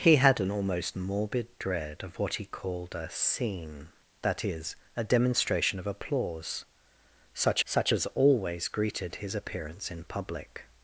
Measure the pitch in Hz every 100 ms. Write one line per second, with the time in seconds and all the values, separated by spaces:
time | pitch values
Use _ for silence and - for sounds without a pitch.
0 | 170 147 139 127 95 104 98 87 - 92
1 | 92 101 107 123 113 _ 95 87 76 76
2 | 85 - 98 - 98 - 95 90 87 85
3 | 80 - - - 120 95 80 73 78 _
4 | _ _ 104 92 107 80 78 - _ -
5 | 110 120 127 123 - 90 - 95 98 98
6 | - 139 98 80 - - - _ _ _
7 | _ _ _ - - - - 135 - 104
8 | - - 139 123 92 85 - - 107 -
9 | 90 - 98 104 - 95 78 85 - 85
10 | 76 101 92 82 - - - _